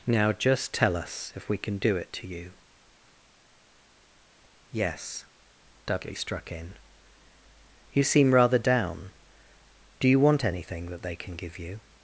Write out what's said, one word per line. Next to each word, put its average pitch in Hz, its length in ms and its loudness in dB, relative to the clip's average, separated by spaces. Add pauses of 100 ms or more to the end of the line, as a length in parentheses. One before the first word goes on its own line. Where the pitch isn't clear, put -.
Now 107 240 4
just - 420 0
tell 98 240 2
us - 380 -10
if 98 140 -12
we 104 80 0
can 101 200 -4
do 104 180 2
it 87 180 -6
to - 140 -12
you." 90 260 -12 (2250)
"Yes," - 540 -6 (600)
Dudley 90 300 -4
struck - 380 -8
in: 85 260 -12 (1120)
"you 139 120 2
seem 135 300 6
rather 123 240 6
down, 98 540 0 (880)
do 131 80 2
you 135 120 6
want 147 240 4
anything 87 440 -4
that 87 140 -10
they 87 140 -6
can 90 200 -10
give 87 240 -10
you?" 90 200 -10 (240)